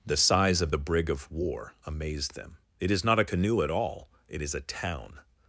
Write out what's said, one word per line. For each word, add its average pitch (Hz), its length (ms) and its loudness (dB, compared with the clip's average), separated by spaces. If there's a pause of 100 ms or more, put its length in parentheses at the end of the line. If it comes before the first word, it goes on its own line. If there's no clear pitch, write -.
The 73 120 0
size 92 440 4
of 80 100 0
the 78 80 2
brig 78 320 0
of 71 220 -4
war 78 420 -4 (120)
amazed 76 500 -6
them. - 220 -14 (220)
"It 92 120 0
is 98 120 2
not 113 160 4
a 107 60 4
canoe 98 400 2
at 71 80 0
all; 95 400 -4 (180)
it 78 140 -6
is 73 120 -4
a 69 60 -4
town!" 69 600 -8 (280)